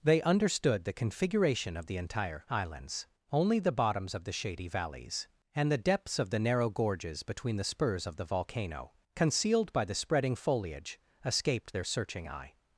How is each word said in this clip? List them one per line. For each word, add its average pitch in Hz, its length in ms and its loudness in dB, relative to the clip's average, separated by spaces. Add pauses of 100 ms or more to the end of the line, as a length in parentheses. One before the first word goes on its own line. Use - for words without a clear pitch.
They 156 200 6
understood 165 600 4
the 98 80 -2
configuration 147 840 2
of 82 80 -6
the 92 120 -4
entire 87 520 -4
islands; 78 580 -4 (240)
only 196 280 4
the 180 120 2
bottoms 104 440 0
of 90 80 -6
the 101 80 -6
shady 90 360 -6
valleys 78 600 -6 (260)
and 147 180 2
the 147 60 2
depths 180 400 0
of 107 120 0
the 107 100 0
narrow 120 300 2
gorges 95 540 -2
between 113 340 -4
the 98 60 -2
spurs 101 440 -2
of 82 80 -8
the - 100 -6
volcano, 87 680 -4 (220)
concealed 208 580 2
by 117 120 2
the 95 80 -4
spreading 131 420 0
foliage, 95 640 -2 (260)
escaped - 500 0
their 90 120 -2
searching 92 440 -4
eye. 76 260 -12 (220)